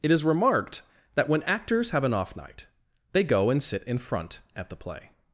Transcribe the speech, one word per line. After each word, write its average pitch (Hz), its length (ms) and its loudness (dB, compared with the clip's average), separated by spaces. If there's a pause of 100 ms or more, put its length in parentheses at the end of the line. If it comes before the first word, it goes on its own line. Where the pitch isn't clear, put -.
It 151 80 2
is 160 140 2
remarked 160 560 2 (340)
that 139 140 0
when 151 140 2
actors 226 480 -2
have 143 120 0
an 127 100 0
off 95 220 -2
night - 320 -16 (460)
they 190 100 2
go 110 260 4
and 139 120 2
sit - 220 -4
in 120 140 -4
front 87 420 -6 (160)
at 92 140 -10
the 90 60 -12
play. - 360 -12 (240)